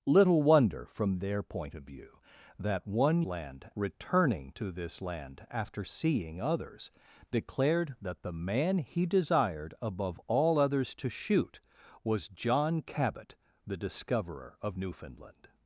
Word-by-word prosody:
Little 180 0 +8
wonder 140 - +6
from 100 -4 -1
their 100 +2 -2
point 80 -7 -8
of 75 - -12
view, 70 0 -17 0.4
that 100 0 -2
one 140 +11 +4
land, 70 - -8
returning 105 - +1
to 100 -5 -6
this 85 0 -8
land 80 -8 -8
after - - -5
seeing 90 - -2
others, - - -3 0.4
declared 155 +1 +1
that 90 -4 -7
the 90 - -6
man 120 - +1
he 170 +5 -1
desired 110 - +2
above 95 -5 -4
all 150 +6 +4
others 140 -3 +2
to - - -3
shoot - - 0 0.4
was 110 -8 -1
John 145 - +1
Cabot, 135 -7 -3 0.3
the - - -5
discoverer - - -4
of 105 -3 -5
Newfoundland. 95 -1 -10
105 Hz, 135 wpm, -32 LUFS, 90-145 Hz, 0.4 s, Little